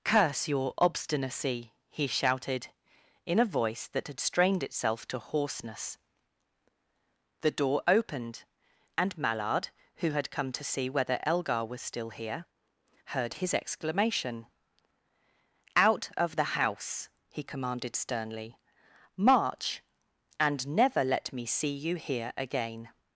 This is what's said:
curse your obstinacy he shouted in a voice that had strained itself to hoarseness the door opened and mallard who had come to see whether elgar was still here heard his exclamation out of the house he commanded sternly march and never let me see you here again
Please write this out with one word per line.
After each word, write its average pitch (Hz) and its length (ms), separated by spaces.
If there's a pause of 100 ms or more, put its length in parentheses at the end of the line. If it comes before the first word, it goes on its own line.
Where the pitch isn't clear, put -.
curse 180 440
your 135 320
obstinacy 135 920 (140)
he 147 200
shouted 131 640 (580)
in 175 100
a 220 160
voice 113 340
that - 200
had 139 120
strained 180 440
itself - 440
to 123 120
hoarseness - 760 (1400)
the 156 100
door 139 360
opened 139 560 (540)
and 190 200
mallard 113 520 (260)
who 160 160
had 147 200
come 135 220
to - 100
see 131 260
whether 131 340
elgar 147 420
was 117 160
still 113 280
here 113 360 (600)
heard 120 300
his - 180
exclamation 156 960 (1300)
out 202 420
of 160 180
the 151 220
house - 520 (200)
he - 140
commanded 123 520
sternly 110 640 (560)
march 196 680 (560)
and 143 280
never 170 360
let 131 280
me 123 140
see 143 300
you 160 220
here 120 380
again 117 540 (260)